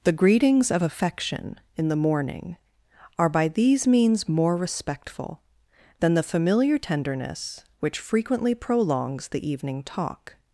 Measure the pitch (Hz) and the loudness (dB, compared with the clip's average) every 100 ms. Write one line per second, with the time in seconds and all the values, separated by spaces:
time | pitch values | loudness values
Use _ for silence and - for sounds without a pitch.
0 | 175 160 185 233 269 269 247 175 170 - | 0 4 4 6 6 4 2 0 -2 -2
1 | 175 - - - - - _ - 160 151 | -4 -4 -8 -8 -10 -16 _ -4 -2 2
2 | 156 151 139 - - 170 _ _ _ _ | 2 0 -2 -8 -14 -16 _ _ _ _
3 | - - 170 160 160 190 247 269 254 247 | -14 0 0 2 0 2 2 4 4 6
4 | 226 220 - 160 165 175 180 - - 147 | 6 2 0 2 2 0 -2 -6 -8 -8
5 | - - - 160 _ _ _ _ _ _ | -12 -12 -12 -14 _ _ _ _ _ _
6 | 170 170 - 175 170 214 277 294 - 147 | 2 2 2 0 2 2 2 0 0 -4
7 | 139 131 - 160 - - _ _ 151 - | -2 -6 -8 -10 -12 -14 _ _ -6 -6
8 | - 220 226 247 240 233 - 240 190 131 | -2 -2 0 -2 -2 -4 -2 0 2 0
9 | 127 135 - 143 151 139 139 135 135 - | -4 -8 -8 -6 -6 -6 -6 -8 -8 -6
10 | 165 - - - _ | -6 -8 -20 -20 _